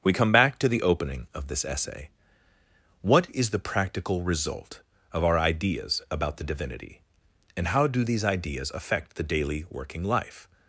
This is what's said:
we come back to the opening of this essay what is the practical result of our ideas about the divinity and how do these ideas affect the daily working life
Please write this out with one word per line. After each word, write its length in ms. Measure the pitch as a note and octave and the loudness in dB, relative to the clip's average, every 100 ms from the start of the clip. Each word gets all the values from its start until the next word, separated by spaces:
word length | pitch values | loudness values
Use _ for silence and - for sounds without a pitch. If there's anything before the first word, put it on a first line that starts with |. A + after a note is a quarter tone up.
we 100 | F#2+ | 2
come 200 | F#2+ A2 | 4 6
back 280 | A2+ C3+ - | 6 6 4
to 100 | C3 | 2
the 120 | A#2 | 4
opening 460 | F2+ E2+ C#2 C2 - | 4 2 0 -6 -8
of 140 | - C#2 | -10 -6
this 180 | B1+ C#2 | -6 -4
essay 440 | C#2+ - - - _ _ _ _ _ _ _ _ _ | -6 -6 -10 -16 _ _ _ _ _ _ _ _ _
what 280 | F#2+ D3+ F3+ C3 | 4 4 4 -2
is 140 | A#2 | -2
the 160 | G2 - | -2 -2
practical 560 | G#2 F#2+ - - F2+ | -2 0 -4 -2 -2
result 600 | F2 E2 D#2 B1 - - _ _ _ | 0 -2 -2 -6 -10 -20 _ _ _
of 140 | E2+ E2+ | 0 4
our 120 | E2+ | 4
ideas 640 | E2 D#2+ G2 C#2+ - - - | 2 0 -2 -2 -4 -6 -4
about 280 | D2+ D2+ - | -4 -4 -4
the 100 | D2+ | -6
divinity 540 | C#2+ C#2+ A#1+ - - _ _ _ _ _ - | -6 -6 -8 -14 -20 _ _ _ _ _ -4
and 100 | E2+ | 0
how 180 | A#2+ D3 | 2 2
do 200 | B2 A#2 | 2 0
these 180 | A2+ | 0
ideas 480 | G#2 F#2 E2 C2 C2 | 0 -2 -2 -6 -6
affect 440 | - - E2+ - - | -8 -4 -4 -4 -8
the 120 | D#2+ | -2
daily 380 | D#2+ C#2+ D2+ D#2 | 0 0 -4 -6
working 360 | C2 C2+ - F#2+ | -12 -10 -6 -2
life 420 | A#2 - - - _ | -2 -4 -16 -20 _